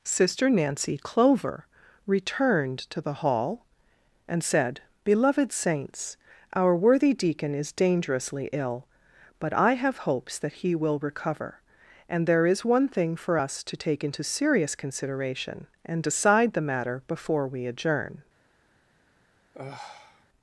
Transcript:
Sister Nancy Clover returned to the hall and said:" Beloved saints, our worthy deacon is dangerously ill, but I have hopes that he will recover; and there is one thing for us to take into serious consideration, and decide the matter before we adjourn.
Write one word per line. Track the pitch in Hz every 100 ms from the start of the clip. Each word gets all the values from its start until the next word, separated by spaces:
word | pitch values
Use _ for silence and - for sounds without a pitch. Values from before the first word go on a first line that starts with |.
Sister | - - 185 - 262
Nancy | 220 147 143 - 147
Clover | - - 254 254 143 - _ _ _ _ -
returned | 196 190 - 269 180 135 131 -
to | -
the | 151 139
hall | 147 117 131 233 _ _ _ _ _ _ -
and | 170
said:" | - 170 123 135 _ _
Beloved | - 208 269 294 262
saints, | - 185 151 131 - - - _ - _
our | 190 185
worthy | 175 214 262 294
deacon | 220 175 147 151
is | 143 151
dangerously | - 185 180 175 127 - 139 131
ill, | 147 131 120 - _ _ _ - _
but | 156
I | - 202
have | 254 269 254
hopes | 180 127 - -
that | 156
he | - 180
will | 170 156 147
recover; | 147 - 160 151 - - _ _ _ - -
and | 175
there | 170 165 165
is | 196
one | 233 247 269
thing | - 165
for | 165 - 165
us | 139 -
to | - 160
take | 165 147
into | 147 139
serious | 151 - 294 254 147
consideration, | - 143 - 135 135 135 131 - - - _
and | - 165
decide | 151 - 208 214 233
the | 180
matter | 151 131 120 127 -
before | 165 - 156 135
we | 131 123
adjourn. | 123 165 143 95 - _ _ _ _ _ _ _ _ _ _ _ _ _ - 135 131 - - - _ _ _